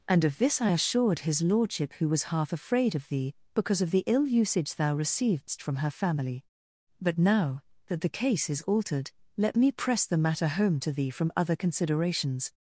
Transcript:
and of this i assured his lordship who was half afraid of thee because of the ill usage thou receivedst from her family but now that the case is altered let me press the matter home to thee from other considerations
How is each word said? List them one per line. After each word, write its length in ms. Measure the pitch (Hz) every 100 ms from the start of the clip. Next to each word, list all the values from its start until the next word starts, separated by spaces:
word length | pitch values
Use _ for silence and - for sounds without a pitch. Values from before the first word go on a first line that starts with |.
| -
and 160 | 180
of 140 | 156 143
this 240 | 269 -
i 100 | 226
assured 500 | 170 - 247 240 170
his 220 | 160 151
lordship 520 | 170 214 226 - 147
who 140 | - 156
was 160 | 151
half 280 | - 165 151
afraid 420 | 165 - 247 247
of 140 | 147 -
thee 260 | 139 131 - -
because 260 | - - 185
of 100 | 175
the 120 | 190 180
ill 200 | 247 285
usage 480 | 233 214 190 151
thou 200 | - 151
receivedst 680 | 147 151 - 247 160 - -
from 160 | - 135
her 140 | 147
family 540 | - 185 151 131 127 _ _ _ _ _ _
but 180 | 180 165
now 440 | 180 214 151 131 _ - -
that 140 | 165
the 80 | 180
case 400 | - 269 190 -
is 120 | 143
altered 480 | - 214 208 143 139 - - -
let 180 | 214
me 160 | 233 269
press 340 | - - 240
the 120 | - 160
matter 300 | 160 160 160
home 320 | 160 208 147
to 100 | 156
thee 200 | 139 135
from 200 | - 165 -
other 180 | 170
considerations 960 | 165 180 - 160 156 170 170 143 131 - _ _